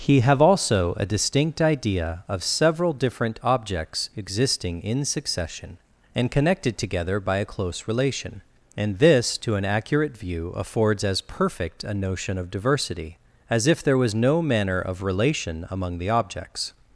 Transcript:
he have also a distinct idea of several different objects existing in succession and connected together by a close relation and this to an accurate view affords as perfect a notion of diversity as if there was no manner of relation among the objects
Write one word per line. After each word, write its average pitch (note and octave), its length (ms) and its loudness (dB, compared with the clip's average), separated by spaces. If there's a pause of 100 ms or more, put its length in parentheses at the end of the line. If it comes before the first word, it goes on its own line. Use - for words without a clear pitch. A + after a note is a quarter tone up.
he C#3 180 6
have C3+ 200 6
also A#2 560 4
a G#2 80 0
distinct C3+ 560 0
idea F#2+ 640 0
of F#2 160 -4
several E3 480 2
different A#2+ 520 -2
objects G#2+ 720 -2
existing G2 640 -2
in A#2+ 240 -2
succession E2+ 720 -6 (380)
and B2 160 0
connected D3 440 2
together F#2 440 -2
by G2 180 0
a G#2 80 -2
close - 420 -6
relation A#2+ 540 -4 (340)
and G#2 220 -2
this C3 400 6
to G#2+ 200 -2
an G2 80 -2
accurate C#3 520 -2
view F2 400 -6
affords G#2+ 460 0
as F#2+ 180 0
perfect - 600 -4
a G#2+ 100 -6
notion F#2+ 460 -2
of F2 100 -6
diversity F#2 680 -2 (280)
as A#2 200 2
if E3 160 2
there C3+ 140 4
was A#2+ 180 2
no C3 260 2
manner G#2 400 0
of F#2 220 -6
relation F#2+ 680 -2
among F2+ 300 -4
the F2+ 100 -4
objects G#2+ 640 -4 (220)